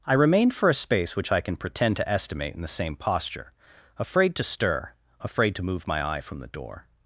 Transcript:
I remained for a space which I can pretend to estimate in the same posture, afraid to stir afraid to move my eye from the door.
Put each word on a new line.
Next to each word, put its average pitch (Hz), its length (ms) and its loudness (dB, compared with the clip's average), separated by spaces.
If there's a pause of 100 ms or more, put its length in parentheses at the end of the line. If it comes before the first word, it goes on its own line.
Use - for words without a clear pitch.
I 135 80 2
remained 180 400 6
for 196 160 4
a 151 40 6
space 95 420 0
which - 160 -2
I 90 100 4
can 90 140 -4
pretend - 420 0
to - 120 -2
estimate 73 460 -4
in 82 60 -10
the 82 60 -6
same 80 280 -4
posture, - 560 -6 (460)
afraid 185 380 2
to - 80 -2
stir - 480 -2 (300)
afraid 107 360 0
to 98 60 -6
move 92 260 -4
my 76 300 -2
eye 69 40 -6
from 69 200 -12
the 64 60 -12
door. 62 400 -14 (180)